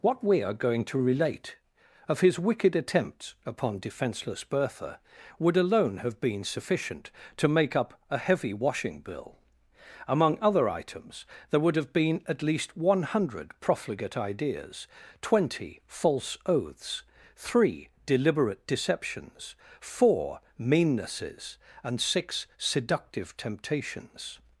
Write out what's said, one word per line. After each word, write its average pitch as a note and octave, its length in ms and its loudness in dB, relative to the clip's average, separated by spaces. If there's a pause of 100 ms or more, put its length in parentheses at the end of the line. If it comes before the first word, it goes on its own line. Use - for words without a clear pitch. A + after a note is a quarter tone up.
"What B3+ 220 2
we G3 200 4
are G2 100 -2
going A#2 320 2
to - 140 -2
relate C3 580 0 (500)
of D3+ 140 0
his F#3 160 6
wicked F#3 380 2
attempts - 600 -2 (100)
upon G#2+ 340 -4
defenceless A2+ 640 -4
Bertha - 560 -4 (400)
would E3 160 2
alone F3+ 440 4
have A#2 200 -4
been G2+ 240 -2
sufficient - 680 -6 (260)
to D#3+ 100 2
make D3+ 280 2
up - 340 -2
a C#3 80 -2
heavy C3+ 360 0
washing G#2 480 -4
bill. D2+ 360 -12 (720)
Among D3+ 340 4
other F#3+ 260 4
items, - 580 -8 (260)
there D3+ 80 4
would D#3+ 160 4
have D#3 180 -2
been D#3+ 340 2
at D#3+ 140 -4
least D3+ 340 -2
one F3+ 280 2
hundred A#2 560 -2
profligate - 580 -2
ideas, G2+ 680 -6 (340)
twenty - 640 0
false - 580 0
oaths, G#2 580 -2 (320)
three C#3+ 540 2 (160)
deliberate C3+ 640 2
deceptions, - 880 -4 (240)
four F2+ 640 2 (160)
meannesses, B2+ 1000 0 (260)
and A#2+ 180 -4
six - 460 -4 (100)
seductive - 800 -4
temptations. - 1040 -8 (200)